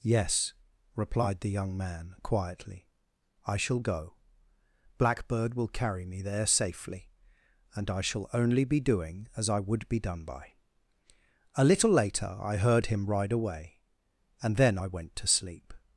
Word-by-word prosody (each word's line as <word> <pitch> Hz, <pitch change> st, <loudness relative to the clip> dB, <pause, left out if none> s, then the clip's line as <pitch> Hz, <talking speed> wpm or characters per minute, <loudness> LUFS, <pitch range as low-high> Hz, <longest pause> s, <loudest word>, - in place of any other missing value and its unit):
"Yes," 115 Hz, -3 st, +2 dB, 0.4 s
replied 105 Hz, -3 st, -1 dB
the 105 Hz, -, -3 dB
young 95 Hz, -1 st, -4 dB
man, 90 Hz, -1 st, -8 dB
quietly, 95 Hz, -2 st, -5 dB, 0.6 s
"I 100 Hz, +1 st, -2 dB
shall 120 Hz, +5 st, 0 dB
go. 95 Hz, -9 st, -5 dB, 0.8 s
Blackbird 115 Hz, 0 st, 0 dB
will 120 Hz, -2 st, -2 dB
carry 100 Hz, -8 st, -4 dB
me 95 Hz, +1 st, -10 dB
there 100 Hz, +2 st, -3 dB
safely, 90 Hz, -2 st, +1 dB, 0.6 s
and 105 Hz, 0 st, -6 dB
I 95 Hz, -1 st, -2 dB
shall 100 Hz, 0 st, -3 dB
only 120 Hz, +2 st, +3 dB
be 150 Hz, +3 st, +1 dB
doing 95 Hz, -, -2 dB
as 110 Hz, 0 st, 0 dB
I 100 Hz, -1 st, +2 dB
would 105 Hz, +2 st, -3 dB
be 115 Hz, -2 st, -1 dB
done 85 Hz, -5 st, -7 dB
by." -, -, -14 dB, 1.0 s
A 135 Hz, -, +4 dB
little 195 Hz, +9 st, +7 dB
later 100 Hz, -, +2 dB
I 105 Hz, -1 st, -2 dB
heard 115 Hz, +2 st, +4 dB
him 100 Hz, -3 st, -2 dB
ride 100 Hz, 0 st, 0 dB
away, 90 Hz, -9 st, -4 dB, 0.6 s
and 110 Hz, -2 st, -1 dB
then 125 Hz, -8 st, +6 dB
I 95 Hz, +1 st, -4 dB
went 90 Hz, -3 st, -11 dB
to -, -, -8 dB
sleep. 85 Hz, -3 st, +2 dB
100 Hz, 155 wpm, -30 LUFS, 95-115 Hz, 1.0 s, little